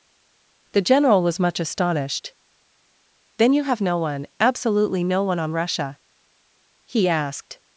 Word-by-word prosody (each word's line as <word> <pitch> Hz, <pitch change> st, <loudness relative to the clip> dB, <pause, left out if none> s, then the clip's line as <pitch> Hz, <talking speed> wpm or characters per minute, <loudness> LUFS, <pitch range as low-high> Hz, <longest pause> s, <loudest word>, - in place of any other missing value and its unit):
The 200 Hz, -, +4 dB
general 255 Hz, -3 st, +5 dB
was 175 Hz, +1 st, -1 dB
much 175 Hz, -1 st, 0 dB
astonished. 170 Hz, -, -2 dB, 1.0 s
"Then 240 Hz, +4 st, +5 dB
you 290 Hz, 0 st, +2 dB
have 255 Hz, -5 st, -1 dB
no 175 Hz, -3 st, 0 dB
one, 145 Hz, -4 st, -4 dB
absolutely 210 Hz, -5 st, +1 dB
no 185 Hz, +2 st, 0 dB
one 180 Hz, -3 st, -1 dB
on 160 Hz, 0 st, -4 dB
Russia?" 160 Hz, -4 st, -3 dB, 0.9 s
he 205 Hz, -7 st, 0 dB
asked. 150 Hz, -4 st, -3 dB
180 Hz, 130 wpm, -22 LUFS, 165-220 Hz, 1.0 s, general